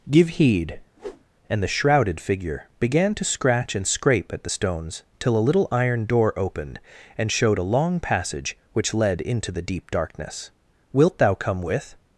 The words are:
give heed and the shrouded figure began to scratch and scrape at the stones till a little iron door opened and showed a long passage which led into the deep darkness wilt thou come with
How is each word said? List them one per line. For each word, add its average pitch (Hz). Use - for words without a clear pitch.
give 165
heed 107
and 104
the 85
shrouded 127
figure 90
began 165
to -
scratch 123
and 95
scrape -
at -
the 85
stones 85
till 117
a 110
little 190
iron 123
door 113
opened 78
and 110
showed 107
a 92
long 170
passage 85
which 110
led 104
into 117
the 87
deep 90
darkness -
wilt 151
thou 104
come 92
with 90